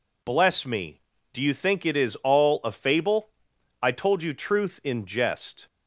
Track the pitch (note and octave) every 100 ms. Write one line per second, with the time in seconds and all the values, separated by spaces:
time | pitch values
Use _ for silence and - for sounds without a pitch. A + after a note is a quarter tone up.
0 | _ _ - C3+ F#3 - C3 A2 E2 -
1 | _ _ _ - C#3+ C#3 F#3+ G3 D#3+ D3
2 | C3 - C3+ C#3+ D3 D3+ A2+ - C3+ D#3
3 | E3 G#3+ - _ _ _ _ _ B2+ B2+
4 | G3 G3 E3 C3+ - G#3 G3 - C#3+ A#2+
5 | F#2+ G#2+ A#2 D#2 - - - _